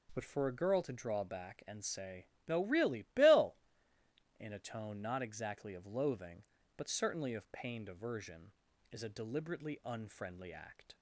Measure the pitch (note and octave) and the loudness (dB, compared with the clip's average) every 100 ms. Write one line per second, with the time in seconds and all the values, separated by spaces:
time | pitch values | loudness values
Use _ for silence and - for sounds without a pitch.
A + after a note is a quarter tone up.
0 | - - - C#3+ C3+ B2 F3+ F#3+ E3+ B2 | -6 -8 -4 -2 0 2 4 4 2 -6
1 | A#2+ G#2 F#2+ F#2 F2+ - - G#2+ - - | -2 0 -2 -6 -8 -12 -12 -8 -6 -6
2 | F#2+ F#2 - _ - E3 G3+ D#4 C4 A#2+ | -8 -10 -14 _ 0 0 4 4 4 2
3 | - - D4 C#4 G2 - _ _ _ _ | -4 8 10 10 8 -2 _ _ _ _
4 | _ _ _ _ G#2+ G#2 - A2+ G#2+ G#2 | _ _ _ _ -10 -10 -8 -6 -6 -4
5 | G#2+ C3 A#2+ G#2+ G#2+ G2+ G#2+ F2+ G2+ A2+ | -2 -2 -4 -4 -6 -6 -8 -10 -6 0
6 | C#3+ A2 F2 F2 - _ _ - D3 - | 2 0 -6 -14 -18 _ _ -12 -6 0
7 | A3 E3+ C3+ A2 - - A#2+ A#2 G2+ F2 | 0 0 -2 -4 -8 -10 -8 -6 -10 -8
8 | A#2 A2+ G2 E2 F#2 _ _ _ _ A2+ | -6 -6 -8 -14 -18 _ _ _ _ -10
9 | A2+ G#2 A2 C#3 D#3+ E3+ D3+ D3 - A#2 | -8 -6 -4 -4 -4 -6 -6 -6 -6 -6
10 | A2 - F#2+ F2+ F#2 D#2 D2+ - - - | -8 -8 -10 -8 -10 -10 -14 -18 -20 -20